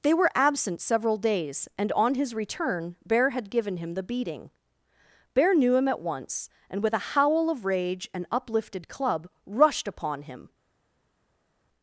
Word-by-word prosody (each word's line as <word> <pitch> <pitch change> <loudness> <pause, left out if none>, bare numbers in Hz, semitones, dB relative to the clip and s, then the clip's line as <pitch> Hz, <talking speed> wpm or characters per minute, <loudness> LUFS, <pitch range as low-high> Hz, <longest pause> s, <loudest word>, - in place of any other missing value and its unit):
They 295 +2 +5
were 345 +1 +5
absent 265 -10 +2
several 225 -1 +1
days, 190 -10 -1
and 205 +2 -1
on 240 +5 +3
his 270 -3 -2
return, 175 -5 -3
Bear 245 +4 +4
had 245 -6 -5
given 205 -5 -1
him 170 0 -7
the 190 +2 -4
beating. 245 +6 -6 0.8
Bear 345 +9 +5
knew 250 -5 +5
him 260 +1 +3
at - - -1
once, - - -5 0.2
and 200 +2 -5
with 220 0 +1
a 215 -3 -2
howl 310 +3 +4
of 265 -11 -4
rage 185 -1 -2
and 180 -1 -5
uplifted 225 -7 -3
club, 240 -11 -2 0.2
rushed 275 +5 +4
upon 150 -7 -5
him. 130 -3 -15
225 Hz, 160 wpm, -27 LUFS, 185-265 Hz, 0.8 s, They